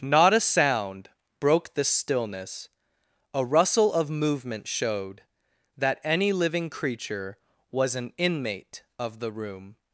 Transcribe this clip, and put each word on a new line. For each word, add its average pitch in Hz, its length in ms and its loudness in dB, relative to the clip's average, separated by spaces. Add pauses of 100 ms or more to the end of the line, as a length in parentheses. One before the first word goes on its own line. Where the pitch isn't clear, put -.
Not 156 300 6
a 220 60 4
sound 110 680 0 (300)
broke 156 360 2
the 143 80 0
stillness, 107 840 -2 (680)
a 135 100 0
rustle 180 480 4
of 160 160 0
movement 139 580 -2
showed 101 540 -4 (560)
that 135 260 -2
any 185 300 0
living 170 380 -2
creature 104 680 -6 (320)
was 127 240 0
an 123 220 -6
inmate 143 680 -4 (160)
of 113 220 -8
the 117 100 -6
room. 104 460 -10 (180)